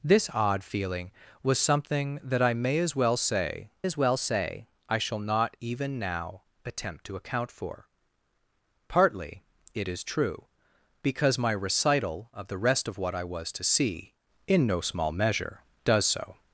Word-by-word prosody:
This 200 +8 +6
odd 100 -3 +1
feeling 90 -3 -5 0.3
was 135 -1 +3
something 145 -1 +1
that 130 -1 0
I 125 -1 +5
may 125 +6 +1
as 170 -3 0
well 120 -2 +3
say 110 - -1
as 185 -4 -2
well 130 -2 +3
say - - -2 0.2
I 110 - +2
shall 110 0 -2
not 110 +2 0
even 125 +3 -4
now 85 -6 -5 0.2
attempt - - -8
to - - -9
account 120 -1 -4
for - - -10 1.0
partly, - - +2 0.3
it 100 -3 -4
is 90 -1 -5
true, - - -2 0.6
because 135 -1 +2
my 115 -2 +2
recital 105 - +1
of 100 -1 -12
the 95 - -6
rest 125 +6 +3
of 115 - -6
what 90 -1 -3
I 90 - -3
was 85 -2 -6
to - - -8
see - - +3 0.3
in 180 -9 +5
no 90 -5 0
small 80 -2 -1
measure 105 +5 -1 0.2
does - - +5
so. - - +1
115 Hz, 165 wpm, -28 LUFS, 95-135 Hz, 1.0 s, This